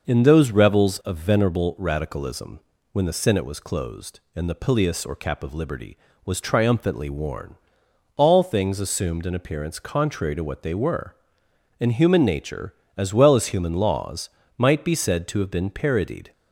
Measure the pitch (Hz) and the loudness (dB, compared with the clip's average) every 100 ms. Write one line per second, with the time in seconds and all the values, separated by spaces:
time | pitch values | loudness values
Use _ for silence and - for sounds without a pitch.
0 | - 120 123 160 135 101 104 101 101 - | 2 4 8 8 6 6 6 6 2 0
1 | - 85 85 104 98 87 87 - 90 76 | -8 -6 2 2 2 0 -2 -2 -4 -2
2 | 78 71 67 60 - - _ _ _ 104 | -4 -6 -8 -8 -14 -16 _ _ _ -2
3 | 90 - - 98 65 76 - 82 62 50 | -2 0 0 0 -2 -12 -6 -6 -6 -10
4 | - _ _ 82 85 82 - 120 90 80 | -16 _ _ -6 -6 -4 0 2 2 -2
5 | - 71 - 73 71 76 78 69 52 - | -8 -8 -6 -6 -8 -8 -8 -8 -12 -20
6 | _ _ - 95 - 120 113 117 101 62 | _ _ -8 -6 0 2 4 2 -2 -6
7 | 73 71 76 57 - - _ _ _ _ | -8 -6 -6 -8 -14 -20 _ _ _ _
8 | _ - 151 185 180 104 95 98 98 - | _ 2 4 4 4 0 0 -2 -4 -4
9 | 92 85 87 87 - 76 76 - - 143 | -4 -4 -4 -6 -6 -8 -8 -10 -6 -4
10 | 151 - 80 73 76 67 80 90 147 151 | -4 -2 -4 -4 -6 -6 -6 -4 -4 -4
11 | - _ _ _ _ _ _ _ 120 113 | -10 _ _ _ _ _ _ _ -2 2
12 | 165 185 120 71 - - - _ _ - | 4 6 4 0 -6 -12 -14 _ _ -8
13 | 95 107 147 131 - 101 85 85 104 67 | -4 4 6 6 0 -4 -2 0 -2 -2
14 | 50 82 - _ _ - 127 151 - 160 | -6 -12 -14 _ _ -2 0 0 -2 -4
15 | - 87 87 104 95 87 95 - 151 120 | -2 -2 -2 -4 -2 -4 -4 -4 -2 -2
16 | 80 50 50 _ _ | -2 -8 -16 _ _